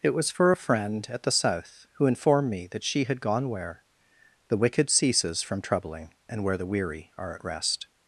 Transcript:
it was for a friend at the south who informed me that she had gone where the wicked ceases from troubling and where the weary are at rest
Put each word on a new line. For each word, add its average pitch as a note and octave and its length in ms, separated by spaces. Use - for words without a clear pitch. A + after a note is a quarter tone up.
it C#3+ 140
was D#3 160
for F3+ 200
a F#3 60
friend G#2+ 540
at A#2+ 140
the - 80
south - 540
who D3 100
informed C#3 440
me F2+ 180
that G#2+ 160
she C#3+ 200
had B2+ 160
gone B2 300
where F2 340
the A2 100
wicked B2 320
ceases G2+ 520
from G2 200
troubling D#2+ 520
and A2 140
where F#2+ 140
the F2+ 80
weary F2+ 520
are F2 180
at F2 80
rest - 440